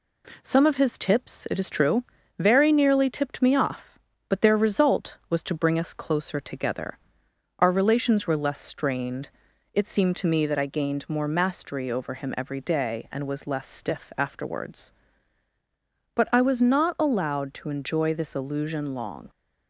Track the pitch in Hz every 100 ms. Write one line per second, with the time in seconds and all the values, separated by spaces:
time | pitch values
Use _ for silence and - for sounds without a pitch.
0 | _ _ - - - 262 302 269 269 -
1 | - 226 - - - 180 185 - 143 220
2 | - _ _ - 180 247 302 294 277 277
3 | 269 - 277 - 254 277 190 - - _
4 | _ _ _ - 214 214 220 202 294 196
5 | - - _ 170 - 160 160 165 170 -
6 | - 151 - 147 - 135 127 - 80 -
7 | _ _ _ _ _ _ 180 185 196 240
8 | - 208 - 151 147 143 - - 143 127
9 | 123 127 143 _ _ _ _ 196 202 -
10 | 185 175 170 160 151 143 139 151 143 143
11 | - 151 147 165 185 185 - 139 127 123
12 | 127 127 135 - 131 135 - 156 123 113
13 | - 143 139 139 - 139 - - - -
14 | - - 139 - - 58 - - - _
15 | _ _ _ _ _ _ _ _ _ _
16 | _ - 226 247 254 247 240 269 330 -
17 | 302 214 156 143 139 - 156 143 135 160
18 | 156 160 160 139 135 147 151 156 147 131
19 | 110 69 - _ _ _